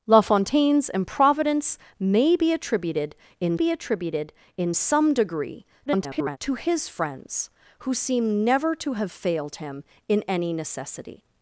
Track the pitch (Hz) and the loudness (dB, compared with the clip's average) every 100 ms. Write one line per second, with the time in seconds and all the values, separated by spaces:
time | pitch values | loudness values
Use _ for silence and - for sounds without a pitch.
0 | - 220 - 208 196 294 285 294 - 190 | 8 6 8 2 4 2 4 2 0 -4
1 | 185 - 277 294 294 294 - - - _ | -4 4 4 4 0 0 -4 -10 -16 _
2 | 190 208 294 349 330 320 - 208 170 156 | 2 4 4 4 2 0 -2 -2 -2 -4
3 | 147 - - _ 175 170 330 330 - 196 | -4 -10 -20 _ -2 2 0 -2 -4 -4
4 | 170 156 151 _ _ - 175 170 - 294 | -2 -4 -6 _ _ -4 -2 -2 0 2
5 | 302 262 196 160 131 127 - _ 262 233 | 4 2 0 -2 -6 -10 -20 _ -2 -2
6 | - 269 294 143 - 254 339 339 - - | 0 -4 -4 -4 -6 -4 -2 -2 -4 -6
7 | 156 131 - - - _ _ _ 262 254 | -6 -6 -10 -10 -10 _ _ _ -6 -4
8 | - 247 226 208 220 262 320 320 294 220 | -2 0 2 2 2 2 0 -2 -4 -4
9 | 196 - 180 160 147 - 147 139 - _ | -6 -4 -2 -2 -4 -10 -10 -12 -14 _
10 | - 208 - 180 170 165 151 - 139 - | -2 0 0 -2 -2 -4 -6 -10 -10 -12
11 | - 85 _ _ | -14 -18 _ _